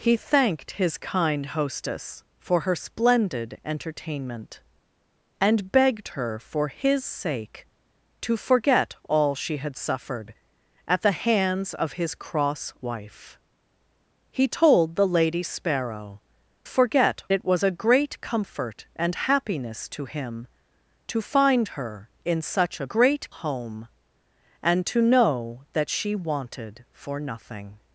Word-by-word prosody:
He 235 0 +4
thanked 225 - +1
his 175 -4 +1
kind 155 -6 0
hostess 145 -2 -5 0.2
for 175 -2 +1
her 185 +1 0
splendid 210 - +1
entertainment, 150 -6 -7 0.8
and 200 -1 +3
begged 260 -8 +3
her 115 -5 -3
for 150 +5 -3
his 275 - 0
sake 130 - -6 0.5
to 230 - 0
forget 250 +3 +3
all 150 -2 +3
she 150 +3 -3
had 145 -1 -7
suffered 125 -4 -5 0.5
at 180 +2 +2
the 210 - +6
hands 195 -2 +1
of 165 - -3
his 170 -2 -2
cross 145 -2 -2
wife. 115 -4 -9 0.9
He 265 +1 +3
told 175 - +5
the 200 0 +4
Lady 170 -1 +2
Sparrow 115 - -4 0.4
forget 255 +1 +3
it 195 - +2
was 185 +1 +2
a 190 -3 +2
great 255 +8 +3
comfort 195 - -5
and 170 +6 -1
happiness 180 - -1
to 145 - -7
him 125 -4 -7 0.6
to 225 - -1
find 270 -1 +4
her 115 - -9
in 165 -2 0
such 175 +2 0
a 140 - -4
great 255 +6 +3
home 120 -7 -6 0.7
and 175 +2 +2
to 235 - +2
know 135 - +3
that 150 -2 +1
she 210 0 -1
wanted 130 - -6
for 140 0 -7
nothing. 105 -6 -10
165 Hz, 125 wpm, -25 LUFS, 130-215 Hz, 0.9 s, the